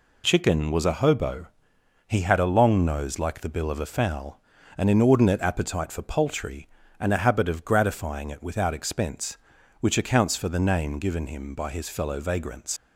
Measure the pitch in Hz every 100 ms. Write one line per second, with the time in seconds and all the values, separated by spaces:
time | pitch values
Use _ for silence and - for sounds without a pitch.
0 | _ _ - 175 147 80 76 80 85 80
1 | 139 147 71 64 - _ _ _ _ _
2 | _ 107 90 92 90 95 120 104 82 73
3 | 69 - 82 - 82 78 78 73 76 -
4 | 110 73 71 - _ _ - - 98 104
5 | 120 127 110 98 90 - 85 87 80 -
6 | 76 - 151 - - 69 - _ - _
7 | 104 95 117 113 90 80 - 110 101 -
8 | 78 73 73 73 85 101 90 78 - -
9 | 87 - - - _ _ _ _ 107 -
10 | - 127 101 - 95 87 95 92 76 73
11 | 95 85 76 73 69 69 76 80 78 -
12 | 76 71 78 90 69 64 - - _